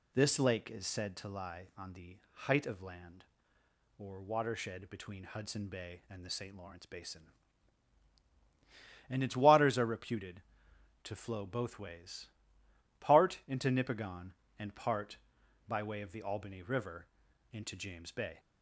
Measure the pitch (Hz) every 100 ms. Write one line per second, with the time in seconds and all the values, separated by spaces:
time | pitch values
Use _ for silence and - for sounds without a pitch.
0 | _ 127 139 - 131 110 - 110 95 -
1 | 101 90 107 98 92 85 90 - 92 92
2 | 87 87 _ - - 139 139 95 92 87
3 | 87 90 - _ _ _ _ _ _ -
4 | 101 95 98 110 117 110 107 92 95 98
5 | - 98 95 110 104 107 101 92 87 90
6 | _ 95 90 - 98 98 87 87 - 90
7 | 82 82 78 _ _ _ _ _ _ _
8 | _ _ _ _ _ _ _ - - -
9 | - 127 131 127 143 151 143 127 117 110
10 | - 113 95 90 - _ - - - _
11 | - 107 - 110 101 120 120 - 95 85
12 | 87 - - _ _ _ _ _ _ _
13 | - 151 180 - - 131 139 127 127 110
14 | 104 90 92 - _ - 104 - - 107
15 | 104 - _ _ _ _ - 110 107 104
16 | 101 110 98 101 101 95 90 131 98 85
17 | - _ _ _ _ 107 104 92 101 85
18 | 82 - 98 80 _ _